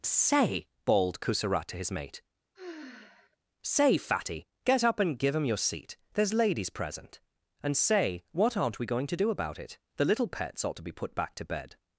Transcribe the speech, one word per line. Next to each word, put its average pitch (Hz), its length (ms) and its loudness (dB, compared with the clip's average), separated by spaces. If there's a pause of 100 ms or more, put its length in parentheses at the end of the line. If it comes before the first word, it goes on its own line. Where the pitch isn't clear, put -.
"Say!" - 640 2 (180)
bawled 95 340 4
Coussirat 95 500 0
to - 80 -10
his 90 140 -6
mate. 73 300 -6 (1400)
"Say, 285 360 4
Fatty, - 480 -2 (200)
get 254 180 4
up 233 160 2
and 170 200 0
give 139 160 2
'em 156 100 0
your 110 120 2
seat - 400 -6 (180)
there's 208 180 2
ladies 202 360 2
present. - 500 -8 (420)
And 143 160 0
say, 127 540 2
what 214 260 2
aren't 131 220 -2
we 123 60 0
going 123 220 0
to 170 100 -4
do 196 120 2
about 85 300 -4
it? - 180 -12 (200)
The 147 80 4
little 214 220 2
pets - 380 -6
ought 87 120 -2
to - 40 -12
be 85 100 -6
put - 220 -6
back - 220 -4
to 82 100 -8
bed." 71 300 -6 (240)